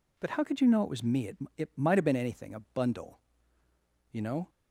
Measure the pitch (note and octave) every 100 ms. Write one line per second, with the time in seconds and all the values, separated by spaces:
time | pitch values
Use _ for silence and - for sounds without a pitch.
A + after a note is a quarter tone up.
0 | _ _ G3+ - D4+ C#4 B3+ A3 G3+ B2+
1 | A#2 C3 G2+ - C#3 - D#3 - D3 G3
2 | D#3 C3 B2 G#2+ G#2 G#2+ - - B2 G2+
3 | - - _ _ _ _ _ _ _ _
4 | _ A#2 G#2+ C#3+ F3+ _ _